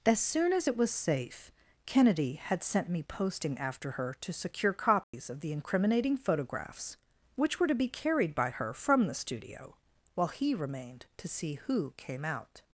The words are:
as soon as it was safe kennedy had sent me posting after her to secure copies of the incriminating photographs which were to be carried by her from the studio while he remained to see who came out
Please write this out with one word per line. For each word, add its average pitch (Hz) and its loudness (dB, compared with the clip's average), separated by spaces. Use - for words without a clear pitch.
as 226 6
soon 339 2
as 370 2
it 240 0
was 233 2
safe - -4
kennedy 160 6
had - -2
sent - 0
me 170 -2
posting 165 -2
after 135 -6
her 127 -4
to 180 -8
secure - -2
copies - 0
of 135 -8
the 156 -4
incriminating 214 2
photographs - -4
which - 2
were 349 4
to 285 4
be 247 0
carried 277 0
by 123 0
her 117 -4
from 269 4
the 127 -4
studio - -10
while 180 2
he 277 0
remained 131 -6
to - -14
see 151 -6
who 160 -2
came 135 -8
out 143 -8